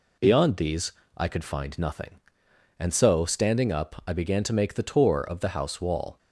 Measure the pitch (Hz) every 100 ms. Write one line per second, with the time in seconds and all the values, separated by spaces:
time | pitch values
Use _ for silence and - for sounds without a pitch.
0 | _ _ 95 123 170 98 78 80 - _
1 | _ - 85 90 - 71 71 73 80 -
2 | - - _ _ _ _ _ _ 87 -
3 | 120 82 82 - 107 117 123 76 78 -
4 | - 85 87 98 104 110 104 - - 151
5 | 127 71 - 87 - 78 69 - 87 80
6 | - - _